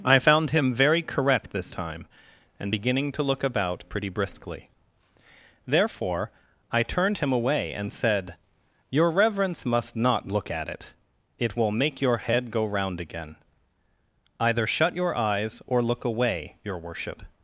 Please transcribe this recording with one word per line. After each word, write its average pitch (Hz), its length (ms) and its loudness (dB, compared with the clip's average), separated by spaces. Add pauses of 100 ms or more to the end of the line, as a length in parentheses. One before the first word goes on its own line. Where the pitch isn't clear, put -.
I 131 140 6
found 151 360 4
him 135 220 2
very 147 280 4
correct 135 500 0
this - 220 -4
time, 82 360 -6 (520)
and 101 120 -4
beginning 127 440 0
to 147 100 -4
look 135 220 0
about 101 440 -2
pretty 101 200 -4
briskly, 95 600 -6 (1000)
therefore 110 640 0 (400)
I 117 100 4
turned 190 360 0
him 139 140 0
away 120 400 0
and 101 200 -6
said, 98 420 0 (560)
"Your 160 220 4
Reverence 196 520 0
must 117 300 0
not 110 320 2
look 98 240 -2
at 80 180 -4
it - 260 -12 (440)
it 117 180 -2
will 110 140 2
make 131 300 -2
your 127 160 2
head 120 340 -2
go 110 140 0
round 98 340 -2
again; 80 380 -10 (1040)
either 117 260 2
shut 160 300 0
your 180 180 -2
eyes 107 500 -2
or 123 160 2
look 120 220 -2
away, 110 640 -2
your 98 140 -4
Worship." 85 440 -10 (200)